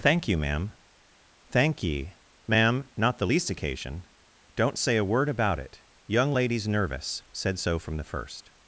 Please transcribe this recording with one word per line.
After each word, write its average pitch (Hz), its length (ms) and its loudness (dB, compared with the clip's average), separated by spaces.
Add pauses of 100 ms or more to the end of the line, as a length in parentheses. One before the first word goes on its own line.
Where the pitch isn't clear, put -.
"Thank 165 260 2
you, 98 100 2
ma'am 76 360 0 (760)
thank 147 320 2
ye, 76 320 -4 (320)
ma'am 113 500 4
not 117 220 2
the 98 80 2
least 131 260 0
occasion 71 560 -6 (480)
don't 117 240 0
say 120 180 0
a 107 80 2
word 123 240 0
about 107 300 0
it - 240 -12 (240)
Young 123 260 2
lady's 120 380 0
nervous, 95 640 -2
said 95 260 -4
so 85 200 0
from 78 180 -6
the 76 80 -4
first. - 460 -10 (180)